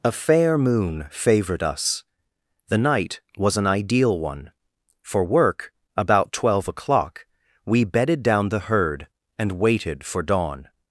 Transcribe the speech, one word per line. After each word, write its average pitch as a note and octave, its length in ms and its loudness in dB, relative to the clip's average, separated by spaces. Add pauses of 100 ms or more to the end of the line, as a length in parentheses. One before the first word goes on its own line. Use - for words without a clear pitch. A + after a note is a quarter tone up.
A A#2+ 80 2
fair D#3+ 460 2
moon G#2 540 0
favored G2 500 2
us. - 420 -4 (680)
The A2 100 2
night B2 420 -2 (160)
was G2 180 2
an G#2 120 0
ideal G#2 500 2
one C#2+ 340 -8 (520)
for G2 200 -2
work, G#2+ 500 0 (220)
about F#2+ 360 2
twelve G2+ 360 0
o'clock - 600 -2 (380)
we A#2 180 2
bedded B2 400 0
down G#2 260 2
the G#2+ 120 -2
herd E2+ 440 -2 (320)
and G#2+ 160 -2
waited F2+ 500 -2
for F2+ 200 -6
dawn. D#2 440 -2 (240)